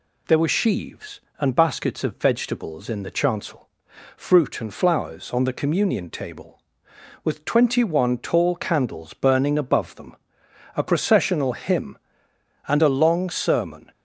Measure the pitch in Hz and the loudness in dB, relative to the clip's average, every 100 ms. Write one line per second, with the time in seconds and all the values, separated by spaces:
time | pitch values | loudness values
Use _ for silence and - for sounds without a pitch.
0 | _ _ - 160 160 - 226 160 69 - | _ _ 0 2 2 2 0 0 -4 -12
1 | - - _ _ 139 131 160 - 139 - | -18 -18 _ _ 2 4 2 2 -4 -2
2 | 120 - 139 123 - 110 82 80 110 104 | -6 0 0 0 -4 -6 -6 -8 -6 -6
3 | 95 - 139 107 - - _ _ _ - | -4 -2 0 -2 -8 -20 _ _ _ -20
4 | - - - 185 147 - 110 - 180 156 | -20 -20 2 2 2 -6 -8 0 0 0
5 | 78 82 - 123 131 127 143 175 208 110 | -2 -10 -4 -2 -2 0 -2 0 0 -2
6 | 87 - 92 80 - _ _ _ _ - | -6 -8 -10 -10 -16 _ _ _ _ -20
7 | - - 160 - - 233 240 240 220 151 | -20 -6 -6 -4 0 2 2 2 0 2
8 | 123 123 - 170 175 180 - 156 120 82 | 2 -2 0 2 2 -2 -2 0 0 -4
9 | 80 - 135 131 143 147 131 127 90 - | -12 0 2 2 2 0 2 0 0 -14
10 | 67 - _ _ _ _ - - - 170 | -18 -20 _ _ _ _ -8 -6 0 -2
11 | - 214 - 160 135 117 - 170 69 - | 4 4 4 0 0 -2 -2 -2 -2 -14
12 | _ _ _ _ _ _ - 147 151 135 | _ _ _ _ _ _ -2 4 4 4
13 | 156 170 185 - - 135 92 78 76 _ | 2 2 -2 -4 0 2 0 -10 -20 _